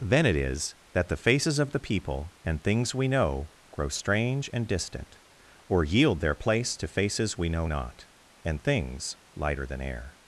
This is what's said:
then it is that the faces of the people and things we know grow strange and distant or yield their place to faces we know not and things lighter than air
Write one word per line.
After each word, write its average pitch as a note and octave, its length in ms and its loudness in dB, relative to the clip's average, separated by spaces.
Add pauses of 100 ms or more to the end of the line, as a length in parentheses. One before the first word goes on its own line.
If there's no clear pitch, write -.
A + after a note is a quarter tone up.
then B2+ 220 4
it G2 100 6
is C2+ 380 -2 (200)
that F2 160 2
the D#2+ 60 2
faces C#3+ 440 2
of C#3+ 120 0
the C#3 80 -2
people D2+ 540 -4 (100)
and E2 200 -2
things A2+ 320 0
we C3 120 0
know D#2 420 0 (200)
grow D2+ 180 -4
strange A#2 640 0
and A#2 160 -2
distant - 520 -6 (500)
or F2+ 140 4
yield G2 380 4
their D2+ 120 2
place A2+ 440 -2
to - 100 -6
faces G#2 500 -2
we E2+ 120 0
know E2 180 0
not C#2 420 -6 (380)
and D#2 180 -2
things D2 540 -2 (180)
lighter C#2 320 -4
than C2 140 -8
air B1+ 360 -8 (100)